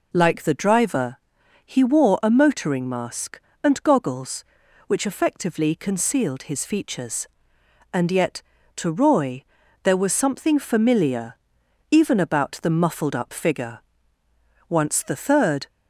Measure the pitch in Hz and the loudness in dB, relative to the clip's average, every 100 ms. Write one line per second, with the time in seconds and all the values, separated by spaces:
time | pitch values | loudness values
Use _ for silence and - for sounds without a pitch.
0 | _ 175 170 - - 147 202 226 226 139 | _ 2 2 2 -4 -2 2 2 2 -2
1 | 123 127 _ _ _ _ _ 269 254 302 | -4 -8 _ _ _ _ _ 0 4 4
2 | 247 190 220 240 294 - 165 131 127 123 | 4 2 2 4 4 2 -4 -4 -4 -6
3 | 120 - - - _ _ 294 269 311 262 | -8 -10 -12 -16 _ _ -2 0 2 2
4 | 160 127 131 - _ _ _ _ _ 190 | 0 -8 -10 -14 _ _ _ _ _ -4
5 | 208 - 339 _ 180 - 156 160 - 190 | -4 -2 -4 _ -8 -2 -2 -2 -4 -4
6 | - 277 190 131 - 139 - 202 - - | -2 -2 -2 -6 -8 -8 -4 -6 -6 -10
7 | 120 - - _ _ _ _ _ _ 180 | -8 -8 -10 _ _ _ _ _ _ 0
8 | 175 185 180 - _ _ _ - 175 160 | 2 2 0 -4 _ _ _ -6 -4 2
9 | 294 233 135 127 _ _ _ _ 196 190 | 4 4 0 -8 _ _ _ _ 0 2
10 | 196 - 269 254 320 294 - 220 226 240 | 0 0 -2 -2 0 0 0 0 4 2
11 | 147 123 113 - _ _ _ _ _ 311 | 2 -2 -8 -18 _ _ _ _ _ 4
12 | 311 233 165 151 139 - 175 160 170 - | 4 2 2 0 -2 -4 -2 0 0 -2
13 | 147 127 117 - 170 139 117 113 _ _ | -4 -4 -8 -4 -2 -2 -8 -12 _ _
14 | _ _ _ _ _ _ _ 165 151 - | _ _ _ _ _ _ _ -2 0 -4
15 | - 147 - 294 202 143 - _ | -4 -8 0 2 2 0 -6 _